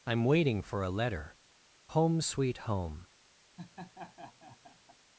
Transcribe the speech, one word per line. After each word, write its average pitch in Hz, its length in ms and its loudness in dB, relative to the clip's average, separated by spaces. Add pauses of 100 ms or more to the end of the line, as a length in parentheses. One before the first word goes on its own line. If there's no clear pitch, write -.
I'm 117 220 2
waiting 135 380 4
for 104 180 -4
a 92 80 0
letter 95 480 -4 (540)
home, 165 300 2
sweet 131 440 -2
home! 87 460 -4 (2000)